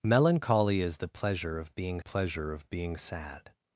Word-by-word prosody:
Melancholy 115 - +6
is 85 -3 -2
the - - -5
pleasure 85 -5 -3
of 80 -1 -12
being 90 -1 -4
pleasure 85 -4 -3
of 75 -1 -13
being 85 -3 -5
sad. 80 -4 -6
90 Hz, 160 wpm, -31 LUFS, 80-100 Hz, -, Melancholy